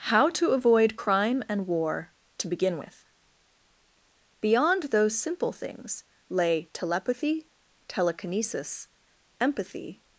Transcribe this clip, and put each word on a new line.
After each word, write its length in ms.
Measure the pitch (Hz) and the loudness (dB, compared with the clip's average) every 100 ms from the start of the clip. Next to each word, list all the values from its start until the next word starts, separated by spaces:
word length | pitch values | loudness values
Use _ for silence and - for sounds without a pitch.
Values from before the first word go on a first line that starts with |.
How 240 | - 220 285 | 4 4 4
to 180 | - 330 | 4 2
avoid 480 | 262 247 226 220 | 4 6 6 4
crime 480 | 220 - 196 214 262 - | 2 0 2 2 -2 -2
and 180 | 208 185 | -4 -2
war 460 | 170 160 160 165 _ _ - | -2 0 -4 -8 _ _ -10
to 80 | 165 | -6
begin 320 | 170 185 165 | 0 0 -2
with. 300 | - - _ _ _ _ _ _ _ _ _ _ _ _ _ _ | -10 -20 _ _ _ _ _ _ _ _ _ _ _ _ _ _
Beyond 480 | 214 226 311 381 294 | 2 4 4 0 0
those 280 | 214 214 214 | 2 2 0
simple 340 | 311 349 - | -2 -2 -4
things 520 | - - - - - _ _ _ | -4 -12 -12 -10 -10 _ _ _
lay 400 | 185 170 165 170 | -2 0 0 -4
telepathy, 760 | - 170 175 - 247 294 311 - _ _ _ - | -8 -4 -2 -2 -2 -2 -4 -8 _ _ _ -8
telekinesis, 1000 | - 175 165 180 190 226 - 147 - - _ _ _ _ _ | -2 -2 -2 -6 -4 -2 -4 -8 -10 -12 _ _ _ _ _
empathy... 640 | 262 277 185 - - 196 _ | -2 -2 -6 -10 -12 -16 _